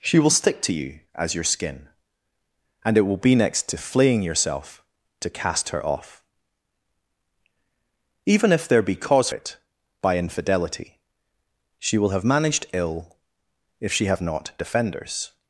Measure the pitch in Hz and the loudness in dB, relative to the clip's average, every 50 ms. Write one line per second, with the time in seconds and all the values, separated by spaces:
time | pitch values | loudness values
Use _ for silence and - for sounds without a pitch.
0 | - - - 165 147 151 - - - 202 - - - - 90 78 67 67 73 76 | 0 4 4 4 6 6 2 4 2 0 0 0 -4 -4 -4 -4 -6 -8 -12 -16
1 | _ _ _ - 85 82 80 85 82 - - - 90 78 69 65 69 - _ _ | _ _ _ -6 -6 -4 -4 -4 -2 -2 -2 -2 -4 -8 -8 -12 -18 -20 _ _
2 | _ _ _ _ _ _ _ _ _ _ _ _ _ _ _ _ _ 113 110 110 | _ _ _ _ _ _ _ _ _ _ _ _ _ _ _ _ _ 4 4 4
3 | 101 98 98 92 - 127 127 120 107 - - - - - - - - - - 127 | 4 4 0 2 4 4 6 6 4 2 0 -4 -6 -6 -8 -10 -10 -2 2 4
4 | 135 135 123 110 95 85 80 - - - 71 69 71 - - - _ _ _ _ | 4 4 4 2 -2 -2 -2 -2 -2 -2 -4 -6 -8 -14 -20 -20 _ _ _ _
5 | _ _ _ _ - - - - - 92 80 - - - - 78 - 76 71 - | _ _ _ _ -10 -10 -8 -4 -4 -2 -2 -2 -4 -4 -6 -4 -2 -4 -4 -4
6 | - - - _ _ _ _ _ _ _ _ _ _ _ _ _ _ _ _ _ | -6 -18 -20 _ _ _ _ _ _ _ _ _ _ _ _ _ _ _ _ _
7 | _ _ _ _ _ _ _ _ _ _ _ _ _ _ _ _ _ _ _ _ | _ _ _ _ _ _ _ _ _ _ _ _ _ _ _ _ _ _ _ _
8 | _ _ _ _ _ - 208 208 - 202 175 156 - - 127 117 104 98 92 - | _ _ _ _ _ 2 2 4 4 4 4 2 2 2 2 2 4 2 -4 -4
9 | - - 143 135 123 - - - _ - - _ _ _ _ _ _ _ _ _ | 0 2 2 2 2 0 -6 -8 _ -14 -16 _ _ _ _ _ _ _ _ _
10 | - 95 90 90 87 85 - - 78 98 95 90 87 80 - - - - _ _ | 0 0 0 0 -2 -2 -6 -4 -2 0 0 0 0 -4 -6 -12 -14 -18 _ _
11 | _ _ _ _ _ _ _ _ _ _ _ _ _ _ _ _ - - - 107 | _ _ _ _ _ _ _ _ _ _ _ _ _ _ _ _ -4 -2 0 2
12 | 104 98 98 95 92 120 139 147 156 156 147 - - - - 90 87 82 80 82 | 2 2 0 0 2 2 2 2 0 0 -2 -4 -6 -4 -4 -2 -2 -2 -4 -8
13 | 85 - _ _ _ _ _ _ _ _ _ _ _ _ _ _ 110 101 - - | -10 -14 _ _ _ _ _ _ _ _ _ _ _ _ _ _ -6 -4 -2 -2
14 | 110 98 95 - 90 85 78 73 - - _ - - - - 117 120 104 - - | 0 0 0 0 0 -4 -4 -6 -8 -10 _ -10 -10 -2 -2 -2 -2 -2 -6 -8
15 | - - - - - - _ _ _ | -12 -10 -10 -10 -10 -12 _ _ _